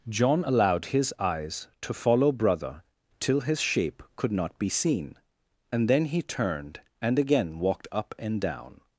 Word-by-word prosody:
John 125 Hz, +10 st, +3 dB
allowed 100 Hz, -, +3 dB
his 135 Hz, 0 st, +1 dB
eyes 80 Hz, -3 st, -3 dB
to -, -, -5 dB
follow 125 Hz, +5 st, +4 dB
brother 110 Hz, -, -1 dB, 0.4 s
till 140 Hz, +2 st, +2 dB
his 155 Hz, -1 st, -1 dB
shape -, -, 0 dB
could -, -, -2 dB
not 90 Hz, -5 st, -3 dB
be 100 Hz, -, -1 dB
seen, -, -, +1 dB, 0.6 s
and 115 Hz, -1 st, +1 dB
then 140 Hz, +6 st, +5 dB
he 170 Hz, +3 st, -1 dB
turned 75 Hz, -, -4 dB, 0.2 s
and 120 Hz, +4 st, +1 dB
again 135 Hz, -, +2 dB
walked 95 Hz, +1 st, -1 dB
up 105 Hz, +1 st, -4 dB
and 110 Hz, -1 st, -3 dB
down. -, -, -6 dB
115 Hz, 160 wpm, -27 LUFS, 95-140 Hz, 0.6 s, then